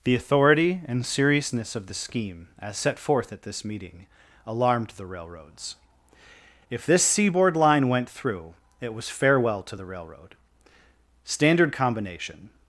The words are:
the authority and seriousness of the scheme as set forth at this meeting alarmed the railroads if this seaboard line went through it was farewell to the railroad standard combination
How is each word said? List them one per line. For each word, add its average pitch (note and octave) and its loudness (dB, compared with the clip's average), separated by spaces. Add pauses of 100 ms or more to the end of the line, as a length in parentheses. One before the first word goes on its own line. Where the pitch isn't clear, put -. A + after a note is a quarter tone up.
the B2+ 4
authority D3+ 4
and B2 -2
seriousness C#3 0
of G2+ -8
the G#2 -12
scheme F#2 -8 (120)
as G2+ -10
set - -2
forth C3+ -2
at G2+ -16
this - -12
meeting F#2+ -12 (420)
alarmed A#2 0
the G2 -14
railroads E2+ -14 (960)
if A#2+ -8
this F3 4
seaboard F#3 2
line D3 4
went B2 0
through F2 -8 (260)
it A#2+ -8
was A2+ -10
farewell A#2+ 2
to - -14
the F#2+ -12
railroad F2 -16 (920)
standard D#3+ 4
combination A2 -4 (180)